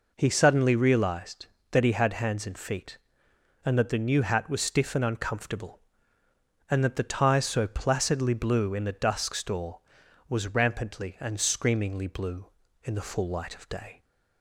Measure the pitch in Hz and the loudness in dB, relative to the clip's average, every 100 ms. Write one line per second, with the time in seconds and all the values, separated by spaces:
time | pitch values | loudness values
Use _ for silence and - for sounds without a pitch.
0 | _ - 135 - 151 139 127 117 131 123 | _ -2 0 6 6 6 4 4 4 4
1 | 98 87 - - - _ _ 131 123 101 | 2 -2 -10 -18 -20 _ _ 2 4 2
2 | 113 98 113 107 104 92 - 98 - - | 0 0 -4 -4 -6 -10 -8 -8 -8 -20
3 | _ _ _ _ _ _ 139 123 117 117 | _ _ _ _ _ _ 0 2 2 0
4 | 113 143 107 113 107 139 - - 135 139 | 2 2 4 0 0 -4 0 0 0 -2
5 | 120 117 - 107 - 107 - - _ _ | -2 -2 -6 -6 -6 -8 -8 -16 _ _
6 | _ _ _ _ _ _ _ 139 131 - | _ _ _ _ _ _ _ 2 2 0
7 | 123 - 135 135 - 123 104 - - 131 | -4 2 4 4 2 0 -2 -2 0 0
8 | - 139 127 117 113 120 101 101 104 98 | 0 0 0 0 0 0 0 -2 -4 0
9 | 113 104 - - - 92 85 - _ _ | 0 0 -6 -6 -6 -6 -6 -12 _ _
10 | _ _ _ 117 101 113 117 - 110 - | _ _ _ -4 -2 2 2 0 -8 -8
11 | 95 - 123 104 - - 123 113 98 95 | -12 -8 -8 -2 -2 0 0 0 -2 -4
12 | 95 - 95 90 101 _ _ _ - 104 | -6 -6 -6 -6 -14 _ _ _ -6 -6
13 | - - 90 87 85 - - 90 - - | -4 -4 -4 -4 -8 -14 -12 -12 -12 -20
14 | _ _ _ _ | _ _ _ _